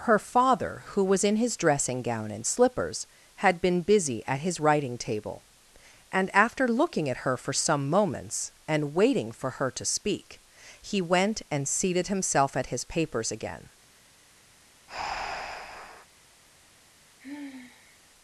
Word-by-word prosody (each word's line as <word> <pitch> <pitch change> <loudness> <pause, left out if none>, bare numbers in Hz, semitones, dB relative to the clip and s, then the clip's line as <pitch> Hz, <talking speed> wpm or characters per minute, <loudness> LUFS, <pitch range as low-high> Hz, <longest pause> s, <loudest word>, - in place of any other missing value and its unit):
Her 220 -2 +6
father, 250 +4 +2
who 200 - 0
was 195 0 +3
in 205 0 +3
his 235 +1 +1
dressing 140 -6 +1
gown 115 -3 -5
and 105 +2 -10
slippers, 250 - +1 0.3
had 185 -5 +3
been 180 -1 +2
busy 165 - +2
at 130 +1 -2
his 175 +1 -3
writing 150 -5 +2
table, 110 -2 -7 0.7
and 190 0 0
after 225 +6 +5
looking 235 - 0
at 125 +2 -4
her 130 - +1
for 140 - -7
some 140 0 +1
moments, 165 - 0
and 150 -1 -1
waiting 220 +9 +3
for - - -7
her - - -3
to - - -8
speak, - - -2 0.4
he 200 -3 -2
went 185 +5 +2
and 140 -2 -2
seated 180 +1 +1
himself 180 -9 +1
at 130 -1 -2
his 125 -1 -5
papers 150 -9 -2
again. 105 - -10
170 Hz, 130 wpm, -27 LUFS, 135-205 Hz, 0.7 s, Her